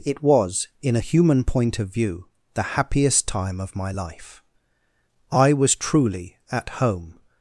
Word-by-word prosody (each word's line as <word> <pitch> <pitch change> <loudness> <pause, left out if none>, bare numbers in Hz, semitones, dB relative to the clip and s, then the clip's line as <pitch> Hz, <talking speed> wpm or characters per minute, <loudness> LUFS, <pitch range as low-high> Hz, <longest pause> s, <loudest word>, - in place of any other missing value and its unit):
It 140 0 -4
was, 110 -11 +3
in 130 -4 0
a 115 - +1
human 160 -3 +3
point 120 -3 -1
of 100 -4 -5
view, 95 -5 -4 0.3
the - - -2
happiest 140 -2 +2
time 95 0 -5
of 95 +2 -10
my 95 0 -6
life. 90 -4 -11 0.9
I 135 +3 +5
was 135 -2 +4
truly 100 - -1
at - - -4
home. 85 -9 -3
115 Hz, 155 wpm, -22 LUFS, 95-135 Hz, 0.9 s, I